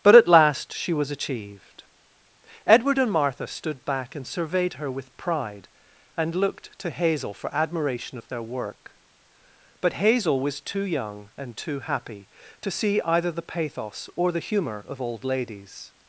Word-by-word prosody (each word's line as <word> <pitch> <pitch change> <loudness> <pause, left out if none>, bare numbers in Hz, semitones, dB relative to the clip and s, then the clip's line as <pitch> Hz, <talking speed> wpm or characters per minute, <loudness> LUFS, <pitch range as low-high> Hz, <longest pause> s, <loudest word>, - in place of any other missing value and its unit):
But 205 +3 +11
at 240 - +13
last 155 -5 +7
she 175 - -2
was 145 -2 -1
achieved. 105 -9 -7 0.8
Edward 255 +6 +7
and 255 -4 +3
Martha 145 -6 +1
stood 150 -5 -6
back 135 -2 -3
and 140 -3 -7
surveyed 180 +4 -1
her 145 -2 -5
with 130 0 -9
pride, 125 - -4 0.5
and 165 +1 -1
looked 195 +1 -2
to 175 - -4
Hazel 155 -11 -1
for 120 - -8
admiration 150 -6 -2
of 115 - -12
their 120 -2 -5
work; 125 +2 -8 0.9
but - - +2
Hazel 205 - +3
was 140 +1 -2
too 200 0 -3
young 105 - -4
and 125 -6 -10
too 145 +5 -5
happy 105 -5 -5 0.3
to 195 - -3
see 210 +2 +1
either 170 +1 +2
the 170 +1 -6
pathos 155 -10 -6
or 175 0 +2
the 170 - -2
humour 165 - -2
of 135 -1 -8
old 120 -1 -5
ladies. 120 -7 -5
150 Hz, 165 wpm, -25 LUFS, 125-175 Hz, 0.9 s, at